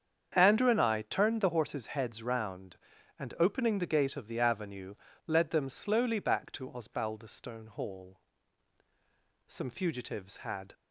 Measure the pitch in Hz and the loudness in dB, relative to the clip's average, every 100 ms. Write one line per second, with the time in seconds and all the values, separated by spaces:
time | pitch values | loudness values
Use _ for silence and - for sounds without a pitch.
0 | _ _ _ - 190 214 254 214 120 110 | _ _ _ 6 8 8 4 4 4 2
1 | - - 214 226 190 165 147 143 - 147 | 0 2 2 4 2 2 0 -4 -4 -2
2 | 123 110 117 123 104 92 95 - _ - | -2 -4 -2 -2 -2 -6 -14 -20 _ -20
3 | _ _ 131 - 208 226 233 202 180 151 | _ _ -10 2 2 2 0 0 0 2
4 | 135 143 107 113 120 107 104 98 92 101 | 2 -2 -6 2 2 2 -4 -8 -10 -12
5 | - - - 160 170 160 135 - - 214 | -20 -16 0 2 2 0 -2 -6 0 0
6 | 247 220 127 107 - - 127 127 110 127 | 2 0 2 0 0 -10 -8 -8 -8 -4
7 | 110 110 113 - 131 113 110 123 117 95 | -4 -4 -12 -12 -10 -12 -12 -8 -8 -8
8 | 92 95 _ _ _ _ _ _ _ _ | -14 -20 _ _ _ _ _ _ _ _
9 | _ _ _ _ _ - 135 - 180 123 | _ _ _ _ _ -6 -6 -2 -2 -2
10 | - 110 98 - 123 98 98 - _ | -6 -8 -8 -10 -6 -6 -8 -18 _